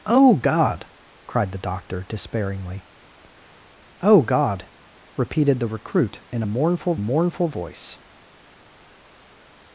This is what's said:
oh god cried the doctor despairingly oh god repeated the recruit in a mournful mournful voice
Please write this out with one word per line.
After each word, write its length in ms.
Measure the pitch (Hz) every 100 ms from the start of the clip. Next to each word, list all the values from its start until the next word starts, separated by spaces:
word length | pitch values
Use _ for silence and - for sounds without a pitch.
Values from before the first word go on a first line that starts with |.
oh 300 | - 247 269
god 520 | 160 135 165 123 85 - - - - -
cried 240 | 120 98
the 60 | 92
doctor 480 | 95 92 - 92 92
despairingly 800 | 110 - 113 98 98 92 95 - - - - - - - - - - - -
oh 200 | 190 208
god 440 | 117 131 131 98 - - - - -
repeated 440 | - 120 160 143 131
the 80 | 117
recruit 540 | 107 - 185 113 - -
in 100 | 117
a 60 |
mournful 500 | 107 113 160 180 185 160
mournful 500 | 104 143 175 - 170
voice 500 | 110 82 - - - - - - - - - - - - - - - - - - - -